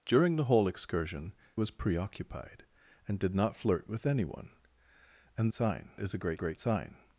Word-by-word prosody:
During 165 +8 +6
the 155 -2 +2
whole 115 -6 +7
excursion 85 -1 -3 0.2
was 110 0 0
preoccupied, 90 +3 -4 0.4
and 100 - -2
did 95 -1 0
not 105 +3 +2
flirt - - +1
with 110 +5 -5
anyone 125 - 0 0.9
and 115 0 +4
sign 110 -4 0
is 100 -1 -3
a - - -1
great 85 -4 -3
great 80 -2 -4
sign! - - 0
100 Hz, 160 wpm, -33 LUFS, 90-115 Hz, 0.9 s, whole